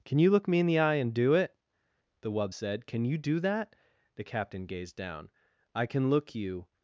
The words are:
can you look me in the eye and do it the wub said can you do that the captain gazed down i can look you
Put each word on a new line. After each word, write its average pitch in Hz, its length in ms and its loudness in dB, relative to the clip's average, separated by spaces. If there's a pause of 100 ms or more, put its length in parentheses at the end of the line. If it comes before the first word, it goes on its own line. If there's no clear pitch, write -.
can 139 140 0
you 180 120 6
look 202 160 2
me 175 120 2
in 175 60 4
the 165 140 4
eye 151 160 4
and 123 180 0
do 123 220 4
it 180 200 0 (640)
the 113 100 -6
wub 104 240 -2
said 104 360 -6
can 117 180 -4
you 147 140 -2
do 151 220 -2
that 202 340 -4 (400)
the 107 80 -12
captain 98 420 -6
gazed 90 300 -10
down 85 340 -10 (460)
i 117 100 0
can 131 240 0
look 147 240 0
you 92 340 -6 (160)